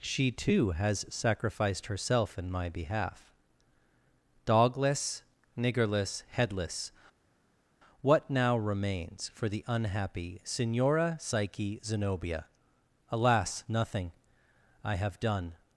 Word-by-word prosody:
she 130 -3 +2
too 120 - +3
has 100 +3 0
sacrificed 100 -5 0
herself 105 +2 0
in 90 -1 -6
my 90 -1 -3
behalf. 85 +6 -5 1.1
Dogless, 135 - +4 0.4
niggerless, 110 -5 +1
headless, 100 -9 -1 1.1
what 150 +3 +5
now 125 -2 +4
remains 100 -5 -3
for 115 - -2
the 105 +1 -5
unhappy 100 -6 -3
Signora 130 - +2
Psyche 105 - -2
Zenobia? 95 -7 -2 0.6
Alas, 115 -5 +3
nothing! 110 -5 -1 0.7
I 105 - -1
have 100 -1 -3
done. 100 -7 -1
105 Hz, 95 wpm, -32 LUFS, 95-120 Hz, 1.1 s, what